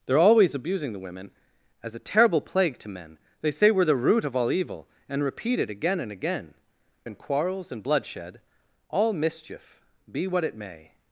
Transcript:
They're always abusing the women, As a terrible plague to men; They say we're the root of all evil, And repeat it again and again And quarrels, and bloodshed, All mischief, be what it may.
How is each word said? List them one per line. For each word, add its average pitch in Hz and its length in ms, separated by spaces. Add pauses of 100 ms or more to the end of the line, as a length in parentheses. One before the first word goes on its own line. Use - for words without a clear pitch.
They're 135 120
always 202 380
abusing 143 380
the 98 60
women, 92 320 (520)
As 110 120
a 117 40
terrible 202 420
plague 175 380
to - 100
men; 82 280 (240)
They 156 100
say 208 200
we're 190 140
the 151 100
root 151 300
of 123 100
all 123 160
evil, 120 360 (220)
And 139 140
repeat 208 360
it 117 100
again 147 300
and 113 120
again 104 420 (500)
And 110 140
quarrels, 175 540
and 110 120
bloodshed, 104 580 (480)
All 214 240
mischief, - 680 (300)
be 156 160
what 175 180
it 139 100
may. 90 380 (200)